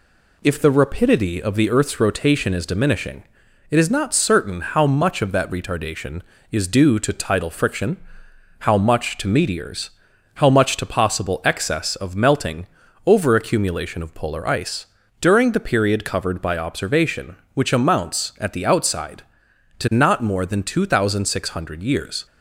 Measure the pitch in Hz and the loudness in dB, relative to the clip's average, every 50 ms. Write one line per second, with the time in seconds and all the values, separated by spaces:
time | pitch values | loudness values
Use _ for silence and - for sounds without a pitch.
0 | _ _ _ _ _ _ _ _ - 147 139 - - 147 135 143 139 - - - | _ _ _ _ _ _ _ _ 0 0 2 4 4 4 6 6 4 2 2 0
1 | 240 247 247 147 104 87 85 87 69 107 98 110 107 98 113 131 143 - - - | 4 4 4 2 2 -2 -2 -2 -4 -2 2 2 2 4 4 2 2 2 0 0
2 | 117 104 - - - 143 143 - - 101 92 90 85 - 90 95 131 147 117 - | 0 0 0 2 2 2 2 2 0 -2 -2 -2 -4 -4 -2 0 0 0 0 -2
3 | - 65 65 - - _ _ _ _ _ _ _ _ - 147 160 165 165 247 294 | -4 -10 -12 -14 -18 _ _ _ _ _ _ _ _ 0 2 2 2 2 0 -2
4 | 311 247 - - - - 220 196 - 101 90 87 87 - - 156 151 143 135 139 | -2 -2 -2 -2 2 4 2 2 2 0 -8 -8 -8 -2 2 2 4 4 4 2
5 | 165 185 - - 110 95 90 95 87 - 92 87 - - 90 85 80 78 80 - | 0 0 0 -2 -4 -2 -2 -2 -2 -2 -6 -8 -6 -6 -6 -6 -6 -8 -10 -10
6 | - 65 73 87 - _ _ _ _ _ - 110 95 90 98 131 151 151 113 107 | -10 -10 -10 -10 -12 _ _ _ _ _ -2 -2 -2 2 4 6 6 6 4 2
7 | - - - - - - 101 92 85 82 - - 123 117 - - 98 110 185 - | 0 -4 -6 -6 -2 -2 -2 -2 -2 -6 -4 -2 -2 -2 -2 -2 -4 -4 -4 -6
8 | - - - - - - - - _ _ _ _ - 113 107 101 98 117 120 120 | -10 -20 -20 -20 -20 -20 -20 -20 _ _ _ _ 0 2 2 4 4 4 2 2
9 | - - - - - 95 104 143 175 120 90 80 65 62 - - - - _ _ | 0 -6 -8 -6 -2 2 2 2 2 2 -2 -6 -8 -10 -10 -10 -12 -12 _ _
10 | _ _ _ _ _ _ _ - 151 139 135 135 131 - - - 107 - - 123 | _ _ _ _ _ _ _ 2 4 6 6 6 4 4 0 -6 -6 -4 0 0
11 | 113 104 - - 98 95 92 - - - - - - - 80 78 - - - - | 0 0 0 -2 -2 -2 -4 0 0 -2 -2 -2 -4 -4 -4 -4 -4 -6 -6 -6
12 | 98 92 90 98 113 139 147 - - 87 76 80 90 _ _ _ _ _ _ _ | -8 -8 -2 2 4 4 4 2 -2 -8 -8 -8 -14 _ _ _ _ _ _ _
13 | _ 165 208 220 175 135 113 113 - - - 107 101 92 85 82 82 - - 85 | _ 4 4 4 6 4 2 2 2 0 -2 0 0 0 -2 -4 -6 -8 -8 -10
14 | 82 80 _ - - 78 78 80 - - 143 95 82 - - - - _ _ _ | -10 -10 _ -10 -8 -6 -6 -6 -4 -4 -4 -4 -4 -8 -10 -12 -14 _ _ _
15 | _ _ _ _ - 165 196 226 254 247 214 220 - - 120 113 107 104 107 107 | _ _ _ _ 2 4 4 6 4 2 0 -2 -2 0 0 2 2 2 0 0
16 | - - - 92 90 92 90 87 - 90 87 82 82 82 - - 101 95 135 165 | -2 -4 -4 -2 -2 -2 -4 -4 -4 -4 -4 -4 -4 -8 -8 -8 -4 0 0 0
17 | 165 135 - - 65 71 87 _ _ _ _ 135 131 - 135 123 123 165 185 120 | 0 0 -4 -8 -12 -14 -20 _ _ _ _ -4 -2 0 0 0 2 2 0 0
18 | 87 78 - - - - _ _ 110 98 - 90 90 113 180 165 - - - 85 | -2 -4 -6 -6 -6 -8 _ _ -8 -6 -6 -4 0 0 0 0 0 -2 -4 -4
19 | 76 76 - - - _ _ _ _ _ _ _ _ _ _ _ - 120 110 117 | -8 -10 -14 -20 -20 _ _ _ _ _ _ _ _ _ _ _ -2 0 2 4
20 | 143 170 208 - 120 104 98 92 92 92 104 101 98 - - 170 196 190 - 104 | 4 4 2 0 0 -2 0 -2 -2 -2 -2 -4 -4 -2 -2 -2 0 2 2 0
21 | 98 101 101 101 98 - - 95 - - - - 80 80 78 80 95 123 143 90 | 2 0 0 -2 -2 -2 -4 -6 -8 -8 -8 -8 -10 -10 -12 -8 -4 -2 -2 -2
22 | 67 - - - - _ _ _ | -2 -6 -12 -12 -12 _ _ _